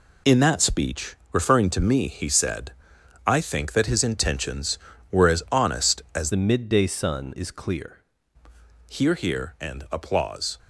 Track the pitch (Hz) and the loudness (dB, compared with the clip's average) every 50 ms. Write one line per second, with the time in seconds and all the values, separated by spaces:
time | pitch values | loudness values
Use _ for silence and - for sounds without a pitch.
0 | _ _ _ _ _ 139 131 131 170 165 143 - - - - - 71 64 64 - | _ _ _ _ _ 4 6 6 6 4 2 2 0 0 0 0 -2 -2 -4 -8
1 | - - - _ - _ - 104 - - 131 123 104 92 - - 87 107 131 135 | -12 -14 -16 _ -18 _ -2 -2 4 4 4 4 4 2 2 0 2 2 2 2
2 | 87 - - - 80 71 - - 71 62 53 53 - - - - - _ - _ | 0 -4 -6 -6 -6 -2 0 0 0 -2 -6 -8 -10 -14 -18 -20 -20 _ -20 _
3 | _ - - - - 98 120 151 - - - 76 73 - - 110 110 110 120 107 | _ -20 -20 -4 0 0 2 2 0 -2 -6 -6 -6 0 0 0 0 2 0 0
4 | 131 117 110 - - - 71 65 - 69 67 69 69 - - - - - - - | 0 0 -2 -2 -2 -2 -2 -2 -6 -6 -6 -6 -6 -6 -8 -8 -10 -20 -20 -20
5 | - _ - 92 90 85 85 85 - - 131 131 120 87 60 58 - - - - | -14 _ 4 6 6 6 6 2 0 0 2 2 2 2 0 0 0 0 -2 -2
6 | - - _ - 78 76 104 95 95 104 120 123 120 104 110 104 95 90 - - | -6 -8 _ -6 -4 0 0 0 2 2 2 0 0 0 2 2 2 2 -2 -4
7 | - 87 73 67 67 65 - - 90 - - - - - 92 73 - - - _ | -4 -4 -4 -4 -8 -10 -10 -10 -10 -10 -10 -10 -6 -4 -4 -4 -6 -12 -18 _
8 | _ _ _ _ _ _ _ _ _ - - - - - - - - - - - | _ _ _ _ _ _ _ _ _ -20 -20 -20 -20 -20 -20 -20 -20 -18 -4 0
9 | 135 156 175 - - 90 69 65 64 - - _ 78 73 64 67 67 - - 85 | 2 2 2 0 -2 -4 -2 -4 -6 -10 -12 _ -12 -10 -10 -12 -10 -8 -8 -10
10 | - - 98 87 65 52 50 50 - - - - - | -6 -2 -2 -2 -2 -2 -8 -8 -8 -8 -8 -10 -16